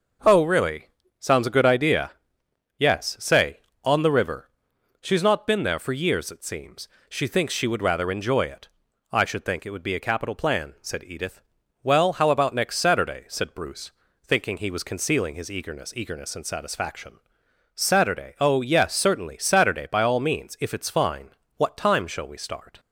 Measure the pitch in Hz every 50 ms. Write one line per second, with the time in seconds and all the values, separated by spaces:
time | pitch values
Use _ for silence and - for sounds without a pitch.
0 | _ _ _ _ - 320 208 175 156 160 185 160 101 80 78 76 - _ _ _
1 | _ _ _ _ - - 135 127 117 120 110 135 127 127 127 123 143 160 120 80
2 | 69 - - _ _ _ _ _ _ _ _ _ _ _ _ _ 135 147 107 80
3 | - - - - - - - 131 87 71 71 _ _ _ _ _ - 131 143 156
4 | 156 160 143 123 101 82 73 67 - _ _ _ _ _ _ _ _ _ _ _
5 | - - 190 175 175 214 214 196 - - 214 208 147 92 85 80 - - 131 135
6 | 165 180 127 85 76 - - _ - - - 78 67 67 - - - _ _ _
7 | _ _ - - 143 120 - 190 165 131 - - - 113 113 110 98 92 85 82
8 | 90 90 95 104 98 113 135 123 85 69 67 - - _ _ _ _ _ _ _
9 | _ _ - 113 101 - - 101 _ - 95 82 - 104 101 95 82 98 92 85
10 | - 120 113 113 - 120 104 - - 156 127 90 76 71 69 _ - - - -
11 | - - 87 76 90 90 - _ _ _ _ _ _ _ _ _ _ 127 139 151
12 | 170 185 170 - 156 156 143 127 143 131 117 120 117 - - - - 175 175 110
13 | 85 76 69 64 - - - - - 80 _ - 82 71 67 - - - _ _
14 | _ _ _ _ _ - 139 117 - - 98 - 104 98 87 87 - - 98 92
15 | - - 156 135 95 80 73 87 85 98 101 95 82 82 76 69 65 - - 123
16 | 104 - 87 71 71 - - 85 78 - 92 78 71 - - - 92 78 - -
17 | - 62 58 _ _ _ _ _ _ _ _ _ _ _ _ - - - - 196
18 | 175 101 90 - 69 - - _ 143 147 139 131 123 123 156 165 123 - - -
19 | - 196 185 - - 78 67 - - - - 190 175 110 85 78 73 - - 107
20 | 110 120 127 123 131 156 139 - 65 - - _ - - - - - - - 165
21 | 139 87 73 69 67 - _ _ _ _ _ _ 151 - _ - - 208 202 139
22 | 90 82 - - 76 67 73 - - - 85 - - - - - _ _